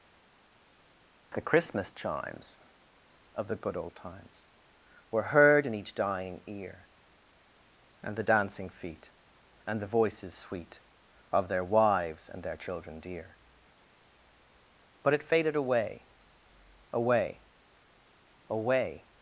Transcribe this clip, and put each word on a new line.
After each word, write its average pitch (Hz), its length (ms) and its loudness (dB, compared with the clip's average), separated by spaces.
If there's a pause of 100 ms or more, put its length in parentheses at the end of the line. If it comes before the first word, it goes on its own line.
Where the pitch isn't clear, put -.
(1300)
The 113 80 -4
Christmas - 500 0
chimes, - 680 -8 (720)
of 104 140 -6
the 110 80 -2
good 95 200 -6
old 85 200 -8
times, - 500 -18 (640)
Were 110 220 0
heard 147 320 8
in 120 80 -2
each 101 220 -6
dying 92 500 -2
ear, 98 440 -12 (1120)
And 104 140 -6
the 110 60 -4
dancing 98 460 2
feet, - 400 -14 (580)
and 107 140 -2
the 101 60 -6
voices 101 480 0
sweet - 460 -12 (500)
Of 92 180 2
their 92 140 0
wives 92 680 2
and 87 120 -12
their 80 140 -6
children 85 420 -8
dear! 82 380 -12 (1600)
But 143 140 2
it 147 80 -6
faded 156 320 2
away 123 500 0 (880)
away 117 480 0 (1080)
away! 110 540 0 (180)